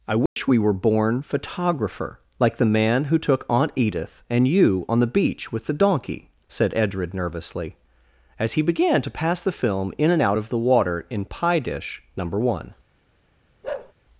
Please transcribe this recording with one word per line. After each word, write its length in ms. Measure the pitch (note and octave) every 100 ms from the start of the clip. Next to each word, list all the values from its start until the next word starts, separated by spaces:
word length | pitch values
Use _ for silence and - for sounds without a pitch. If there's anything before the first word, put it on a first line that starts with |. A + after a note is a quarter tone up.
| -
"I 80 |
wish 320 | A2 C3 - -
we 100 | A#2+
were 160 | G#2
born 480 | G2 A2+ A2 A2 B2
photographer 1000 | - C#3 - - F3 D3 G#2 - C2 - _ _
like 180 | A#2+ -
the 80 |
man 400 | A2+ A2 A2 B2
who 140 | C#3+ D#3+
took 260 | - C3+ -
Aunt 220 | A#2+ D3
Edith 480 | - A2 E2+ E2 - _
and 180 | A#2+ B2+
you 380 | F#3 C#3+ F#2 -
on 120 | A#2
the 80 | A#2+
beach 440 | G#2+ D3+ - -
with 160 | A2+ -
the 60 |
donkey," 560 | D3+ G3+ D#3 - C#2 - _ _
said 260 | - G2+
Edred 400 | - G#2+ G2 F2+
nervously, 640 | F#2+ F2 E2 - F#2 E2 - _ _ _ _ _ -
as 140 | A2+
he 80 | D#3
began 400 | D#3 E3+ F4+ F3+
to 100 | -
pass 320 | - D#3+ F3
the 80 | -
film 420 | - A2+ F#2+ F#2+ -
in 140 | D3+
and 100 | F3
out 180 | A2 G#2+
of 120 | G#2+
the 100 | A#2
water 480 | A#2+ B2+ F2+ E2+ -
in 160 | A2
pie 340 | G2 - E3+ F3
dish 440 | A2 D2 - - _
Number 240 | - F2+ G2
One. 360 | A#2+ F#2 - - _ _ _ _ _ _ _ _ - - - _ _